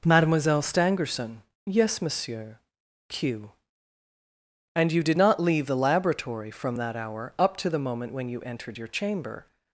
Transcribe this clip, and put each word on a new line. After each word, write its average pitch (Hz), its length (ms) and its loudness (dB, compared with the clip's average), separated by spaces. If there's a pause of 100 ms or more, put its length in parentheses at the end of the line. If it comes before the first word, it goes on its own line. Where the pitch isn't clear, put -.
"Mademoiselle 160 600 6
Stangerson. 147 800 0 (240)
Yes, 220 340 2
monsieur. 113 560 -6 (500)
"Q. 117 440 -4 (1200)
And 165 160 4
you 165 120 2
did 156 160 2
not 196 240 6
leave 160 260 2
the 135 80 0
laboratory 135 800 0
from 120 260 -4
that 117 200 -4
hour 110 420 -8
up 196 200 2
to 180 120 -2
the 160 80 -2
moment 120 340 -4
when 131 160 -6
you 120 140 -6
entered 117 360 -10
your 113 120 -10
chamber? 170 580 -6 (260)